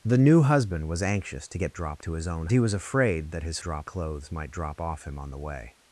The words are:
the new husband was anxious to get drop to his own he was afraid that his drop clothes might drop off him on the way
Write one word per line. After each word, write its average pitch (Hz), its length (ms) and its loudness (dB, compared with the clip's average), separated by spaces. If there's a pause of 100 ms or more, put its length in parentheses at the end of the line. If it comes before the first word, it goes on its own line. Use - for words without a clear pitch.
the 120 140 4
new 147 240 8
husband 113 460 2
was 85 160 -2
anxious 95 440 -2
to - 120 -8
get 85 180 -2
drop 76 320 -8
to 82 100 -6
his 80 160 -4
own 80 220 -4
he 127 100 6
was 113 120 2
afraid 92 600 0
that 82 100 -6
his 80 160 -6
drop 76 320 -6
clothes 78 460 -6
might 78 180 -6
drop 78 320 -6
off 82 220 -6
him 71 160 -10
on 69 100 -10
the 67 80 -10
way 69 380 -10 (160)